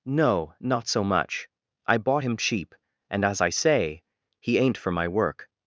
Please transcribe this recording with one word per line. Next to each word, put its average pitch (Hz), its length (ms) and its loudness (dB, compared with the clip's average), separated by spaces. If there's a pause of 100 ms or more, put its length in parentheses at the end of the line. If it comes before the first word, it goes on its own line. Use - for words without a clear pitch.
"No, 120 580 0
not 123 260 -2
so 107 160 0
much. 92 460 0 (360)
I 113 120 2
bought 135 260 0
him 120 140 -2
cheap, 101 400 -4 (340)
and 101 140 0
as 101 180 0
I 87 80 2
say, 87 540 0 (340)
he 120 180 0
ain't 123 220 2
for 92 140 -4
my 87 160 0
work." 90 420 -2 (160)